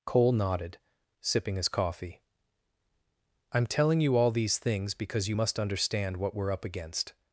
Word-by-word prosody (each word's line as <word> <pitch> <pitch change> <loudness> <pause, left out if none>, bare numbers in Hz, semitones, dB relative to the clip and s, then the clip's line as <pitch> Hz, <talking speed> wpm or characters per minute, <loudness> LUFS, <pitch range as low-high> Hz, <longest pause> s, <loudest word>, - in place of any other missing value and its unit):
Cole 125 0 +5
nodded, 95 -7 -1 0.4
sipping 105 - 0
his 90 -2 +1
coffee. 90 -2 -4 1.3
"I'm 120 -1 +2
telling 155 +5 +3
you 140 -4 +4
all 120 0 +5
these 110 -3 +2
things 100 -4 -2
because 110 -1 -3
you 110 - -2
must 110 +1 0
understand 100 -2 -1
what 100 +2 -3
we're 100 -1 -2
up 95 +3 -4
against. 85 -5 -5
105 Hz, 155 wpm, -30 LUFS, 95-115 Hz, 1.3 s, Cole